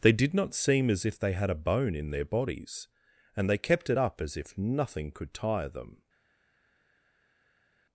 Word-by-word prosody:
They 110 - +10
did 130 +6 +3
not 195 0 +1
seem 135 -3 +4
as 100 -2 +1
if 110 - -1
they 100 -3 +1
had 100 +2 -1
a 90 - +1
bone 105 - +1
in 75 0 -6
their 70 0 -2
bodies, - - -3 0.5
and 100 -1 0
they 100 - +4
kept 170 +9 +2
it - - +4
up 130 -2 +1
as 75 - -5
if - - -10
nothing 105 - -2
could - - -11
tire 110 -1 -2
them. - - -14
105 Hz, 180 wpm, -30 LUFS, 85-130 Hz, 0.5 s, They